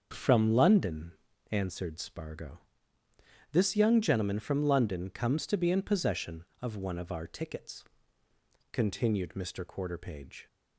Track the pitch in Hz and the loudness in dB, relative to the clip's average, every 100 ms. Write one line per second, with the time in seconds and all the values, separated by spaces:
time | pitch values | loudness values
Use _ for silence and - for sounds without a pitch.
0 | _ - - 120 110 113 160 214 101 78 | _ -4 4 4 6 6 6 6 4 -4
1 | 85 - _ _ _ 104 95 - 90 78 | -10 -14 _ _ _ -2 -2 -4 -6 -6
2 | - - 78 78 76 73 _ _ _ _ | -10 -10 -10 -10 -10 -12 _ _ _ _
3 | _ _ _ - _ 165 196 208 214 233 | _ _ _ -20 _ 0 2 2 4 4
4 | 208 117 101 104 - 143 147 139 113 90 | 4 2 2 -2 -2 0 4 4 2 0
5 | 92 - 120 151 - 185 170 190 196 196 | -6 -4 -2 -2 -2 0 2 0 0 0
6 | 120 - - 80 - _ 123 107 95 87 | 0 -2 -6 -10 -14 _ -6 -4 -4 -4
7 | 87 82 85 - 160 - - - - _ | -4 -6 -6 -8 -8 -8 -10 -18 -18 _
8 | _ _ _ _ _ _ _ - 107 - | _ _ _ _ _ _ _ 0 0 2
9 | 117 104 87 98 92 - 90 - 90 85 | 0 2 -2 -6 -8 -8 -8 -6 -6 -6
10 | 90 76 71 - - _ _ | -8 -10 -12 -16 -20 _ _